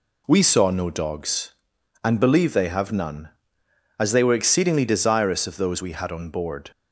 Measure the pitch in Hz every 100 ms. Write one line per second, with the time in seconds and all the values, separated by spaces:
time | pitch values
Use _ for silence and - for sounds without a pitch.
0 | _ _ - 185 185 120 95 92 87 82
1 | 78 76 - - - _ _ _ _ _
2 | 113 117 127 156 165 107 90 90 98 104
3 | 80 73 80 _ _ _ _ _ _ -
4 | 107 123 123 117 - - 180 156 117 104
5 | 113 110 101 87 - 85 92 87 92 80
6 | 90 85 85 90 85 71 - _ _